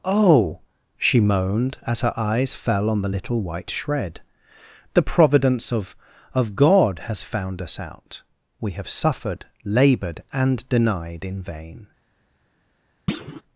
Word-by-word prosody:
"Oh!" 175 - +4 0.4
she 120 - +4
moaned, 105 +5 0
as 120 -1 +3
her 120 - 0
eyes 115 +4 +1
fell 100 +2 -1
on 105 -2 -1
the 100 0 -3
little 115 +4 -3
white 85 -1 -6
shred. 145 - -3 0.7
"The - - +5
providence 135 -7 +3
of 105 -5 -4 0.4
of 115 -6 -1
God 145 - +5
has 110 - +3
found 95 -4 -6
us 85 - 0
out. - - -13 0.4
We - - -4
have - - -9
suffered, - - 0 0.2
labored 110 - +2
and 130 -2 -1
denied 95 -9 -1
in 95 0 -7
vain." 80 +4 -13
110 Hz, 130 wpm, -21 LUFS, 95-130 Hz, 0.7 s, The